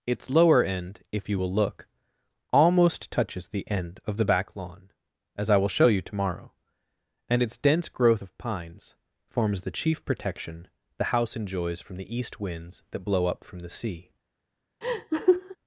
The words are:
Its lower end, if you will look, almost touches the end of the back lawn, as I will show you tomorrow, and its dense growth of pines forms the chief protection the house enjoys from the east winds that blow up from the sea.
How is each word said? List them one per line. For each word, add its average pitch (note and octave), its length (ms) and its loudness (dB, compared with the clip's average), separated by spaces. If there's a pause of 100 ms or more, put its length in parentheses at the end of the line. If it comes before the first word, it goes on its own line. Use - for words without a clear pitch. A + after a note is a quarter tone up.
Its - 240 -4
lower D3+ 320 6
end, F2+ 480 -4
if G#2 180 -4
you G2+ 80 0
will F#2 160 0
look, - 360 -2 (680)
almost F3 580 4
touches A2 360 -4
the - 220 -6
end F2+ 360 -4
of G2+ 100 -2
the G#2+ 80 0
back F#2+ 320 0
lawn, F#2+ 360 -12 (440)
as G#2 140 -4
I G#2 80 6
will G2 100 4
show C#3+ 200 4
you G#2 120 4
tomorrow, F#2+ 520 -4 (760)
and B2 140 2
its A#2 160 -4
dense D#3+ 320 2
growth A#2 340 2
of - 160 -18
pines F#2 560 -8 (320)
forms G#2 360 -2
the F2+ 100 -6
chief - 340 -2
protection - 600 -6 (300)
the - 140 -2
house A#2+ 240 0
enjoys F2+ 440 -4
from - 160 -14
the F#2+ 200 -8
east - 240 -8
winds E2+ 520 -8
that F#2+ 140 -8
blow F#2 220 2
up - 160 -2
from F2+ 180 -14
the F2 80 -10
sea. F2 440 -8 (1500)